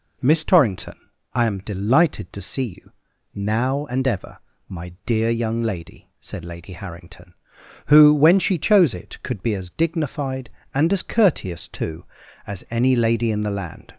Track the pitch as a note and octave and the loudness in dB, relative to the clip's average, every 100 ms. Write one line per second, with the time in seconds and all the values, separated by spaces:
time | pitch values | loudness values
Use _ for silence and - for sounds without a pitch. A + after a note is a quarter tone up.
0 | _ _ B2 E3 - F3+ A#2 F#2 - - | _ _ 2 2 4 4 4 -2 -8 -10
1 | _ _ _ B2 A#2 F#2+ - F#2+ G#2 C3+ | _ _ _ -2 0 -2 -6 -4 2 2
2 | E3+ - G2 - - - B2 E2+ - _ | 2 -2 -8 -8 -6 -4 -4 -8 -20 _
3 | _ _ _ G2+ G2+ A2 B2+ C#3 D3 B2+ | _ _ _ -4 -2 0 0 -2 -2 0
4 | B2+ G2 - - _ _ _ F2 F2 F2 | 0 -2 -6 -16 _ _ _ -8 -8 -8
5 | - A2 A2+ A#2 A2+ A#2 A2+ F2+ E2 - | -2 0 2 0 -2 0 -2 -4 -8 -16
6 | _ _ - F#2 E2+ E2+ - F2 F#2+ E2 | _ _ -8 -8 -8 -10 -10 -10 -10 -10
7 | F2 - - _ _ - - - - D3+ | -14 -16 -16 _ _ -20 -20 -18 4 8
8 | D3+ D3+ D#3 F#3+ - F2+ - G#3 D#3 F#2+ | 8 6 4 4 2 -2 2 4 4 0
9 | - - - A2+ A#2+ G2+ F2+ - E3 E3 | -10 -14 -6 -4 -2 -4 -6 -2 -2 -2
10 | D3 - C3+ C3 B2 - _ C3 E3 G3 | -4 -4 -4 -6 -10 -18 _ 0 2 0
11 | - - G3+ - F#2 E2+ - - G#2 D#2+ | 0 4 4 2 -6 -6 -6 -4 -4 -4
12 | - - - - - G2+ - A#2+ C3 B2 | -14 -20 -20 -16 -8 -8 -4 0 2 4
13 | A#2 A#2 A#2 G#2+ G#2 G2+ F2 E2 - | 2 2 0 0 -2 -4 -6 -10 -18